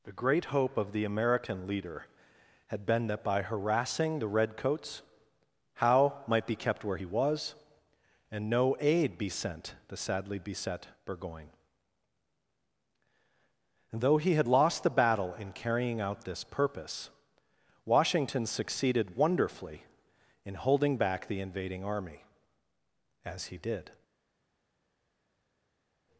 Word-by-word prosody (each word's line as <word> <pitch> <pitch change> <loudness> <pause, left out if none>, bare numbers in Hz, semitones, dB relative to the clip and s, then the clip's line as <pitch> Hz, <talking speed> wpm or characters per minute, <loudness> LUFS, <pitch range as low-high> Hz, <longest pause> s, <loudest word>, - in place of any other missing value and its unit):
The - - -14
great 135 - +2
hope 135 -1 0
of 105 0 -1
the 105 0 0
American 105 -3 0
leader 100 -4 -6 0.6
had 105 -1 -7
been 115 +1 +2
that 105 0 -4
by 100 -1 +1
harassing 115 - 0
the 110 - -2
redcoats, 110 +7 -1 0.7
Howe 130 +4 +5
might 115 -1 +2
be 115 - -1
kept 110 - -2
where 100 -3 -2
he 95 - -7
was, 140 - 0 0.8
and 105 0 -5
no 125 +3 +3
aid 150 -2 +3
be 100 -3 -2
sent - - -6
the - - -11
sadly 100 +1 -3
beset 95 0 -6 0.2
Burgoyne; 80 -4 -9 2.4
and 115 - -6
though 145 +4 +6
he 175 +2 +3
had 150 -3 +3
lost 135 +7 +5
the - - +5
battle 110 -8 +3
in 95 +1 -11
carrying 115 +1 -1
out 105 +4 -4
this - - -6
purpose, 140 +5 -3 0.8
Washington 145 -7 +3
succeeded 115 -4 0
wonderfully 175 +4 0 0.6
in 100 - -9
holding 140 +4 +3
back 95 -5 0
the 100 -3 -4
invading 95 -1 -6
army 100 -7 -6 1.0
as - - -7
he - - -11
did. - - -6
115 Hz, 125 wpm, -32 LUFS, 100-135 Hz, 2.4 s, though